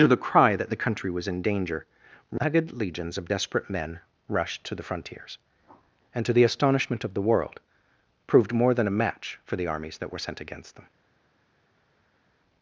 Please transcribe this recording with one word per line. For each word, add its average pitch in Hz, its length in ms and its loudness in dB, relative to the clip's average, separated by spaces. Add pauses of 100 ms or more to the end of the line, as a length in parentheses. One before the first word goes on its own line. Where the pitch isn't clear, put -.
To 143 60 4
the 120 100 6
cry 127 380 4
that 92 160 -4
the 107 80 -2
country 101 340 -4
was 87 160 -4
in 92 140 -2
danger 90 440 -2 (460)
ragged 156 400 0
legions 87 460 -6
of 87 100 -8
desperate - 460 -4
men 82 300 -6 (280)
rushed 90 360 -2
to - 100 -8
the 87 80 -10
frontiers, - 560 -10 (760)
and, 117 140 -2
to 120 80 0
the 120 80 8
astonishment 131 600 2
of 98 120 -8
the 101 80 -2
world, 101 380 0 (680)
proved 120 260 6
more 120 220 4
than 113 120 2
a 101 40 0
match - 560 -2
for - 80 -6
the 90 140 -2
armies 78 300 -6
that - 120 -8
were 90 80 -10
sent - 220 -10
against - 340 -14
them. - 120 -20 (1800)